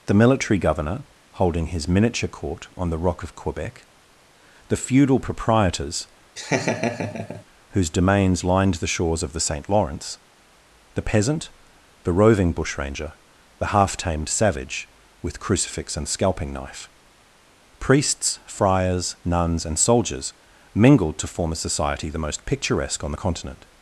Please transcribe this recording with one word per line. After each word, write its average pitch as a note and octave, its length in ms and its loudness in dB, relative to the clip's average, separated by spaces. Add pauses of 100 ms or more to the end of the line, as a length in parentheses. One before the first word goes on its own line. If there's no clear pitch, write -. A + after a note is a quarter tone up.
The A2 80 2
military A#2+ 420 4
Governor, E2 460 -2 (300)
holding E2+ 340 0
his D#2 200 -6
miniature G2 420 2
Court - 460 -10
on F2+ 140 -4
the D#2+ 80 -4
rock E2+ 240 -2
of - 140 -14
Quebec; - 500 -10 (840)
the A2 60 0
feudal B2+ 440 4
proprietors, G2+ 920 0 (1600)
whose F#2 180 0
domains F#2+ 560 2
lined F#2+ 300 2
the - 180 -6
shores E2 300 0
of D2+ 100 -6
the D#2+ 80 -6
Saint D2 260 -4
Lawrence; F#2+ 520 -2 (760)
the - 80 -4
peasant; B2 480 0 (540)
the F2+ 100 -2
roving G2 400 6
bushranger; D2 640 -6 (440)
the - 100 -4
half G2+ 280 2
tamed D#2 320 -4
savage, - 640 -2 (320)
with - 180 -8
crucifix - 560 -4
and D2 100 -6
scalping F#2 460 -2
knife; - 380 -14 (880)
priests; - 680 2
friars; F#2 760 0
nuns; E2+ 400 0
and D#2+ 140 -4
soldiers, G#2 560 0 (400)
mingled G2+ 440 6
to - 100 -6
form E2 240 -2
a E2 40 -4
society D#2 520 -2
the D#2 180 -6
most - 180 -8
picturesque F#2+ 600 -2
on D2 80 -4
the D2 120 -8
continent. - 440 -4 (140)